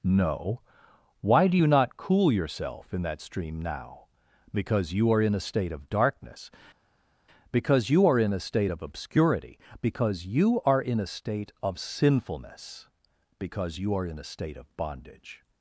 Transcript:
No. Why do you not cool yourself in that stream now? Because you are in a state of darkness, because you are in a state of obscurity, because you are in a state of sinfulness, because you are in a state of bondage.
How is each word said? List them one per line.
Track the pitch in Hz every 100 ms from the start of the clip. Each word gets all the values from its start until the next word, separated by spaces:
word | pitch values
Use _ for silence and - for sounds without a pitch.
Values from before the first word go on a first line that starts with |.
No. | 90 95 87 71 87 120 _ _ - _ _ _
Why | 98 127 185
do | 180
you | 156
not | 143 127 -
cool | - 190 185
yourself | 104 80 - 73 62 -
in | 92
that | 85 78
stream | - 98 80 80
now? | 82 71 62 - _ _ _ _ _
Because | 104 95 107 80
you | 95 113
are | 110
in | 107
a | 101
state | - 110 90
of | 76 73
darkness, | 104 131 - - - - - - _ _ _ _ _ _ _ _
because | 120 - 135 107
you | 160 190
are | 123
in | 107
a | 95
state | - 110 101
of | 85
obscurity, | 82 - - 151 160 104 62 - - -
because | 123 - 113 92 90
you | 120 214 240 -
are | 135
in | 123 117
a | 95
state | - - 104 104 _
of | 98 90
sinfulness, | - - 143 135 - 76 - - - - - _ _ _ _ _
because | 92 104 90 82
you | 101
are | 98 90
in | 78
a |
state | - - 80 73
of | - -
bondage. | 78 67 69 - - - _ _